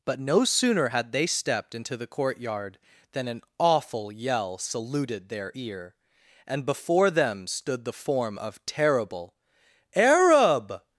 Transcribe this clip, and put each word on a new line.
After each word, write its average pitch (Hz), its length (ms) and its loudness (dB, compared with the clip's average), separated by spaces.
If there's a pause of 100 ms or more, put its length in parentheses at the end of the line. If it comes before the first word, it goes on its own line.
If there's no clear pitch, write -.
But 131 140 -4
no 151 260 2
sooner 208 440 2
had 117 240 -4
they 139 140 0
stepped 120 500 -4
into 117 220 -8
the 117 100 -10
courtyard 113 720 -6 (320)
than 127 160 -6
an 117 140 -10 (180)
awful 139 520 0
yell 107 460 -4
saluted 117 720 -6
their 101 240 -8
ear, 98 420 -10 (500)
and 135 200 -6
before 170 440 2
them 117 380 0
stood 123 380 -6
the 120 80 -6
form 120 440 -2
of 104 300 -12
terrible 110 720 0 (600)
Arab! 220 840 6 (180)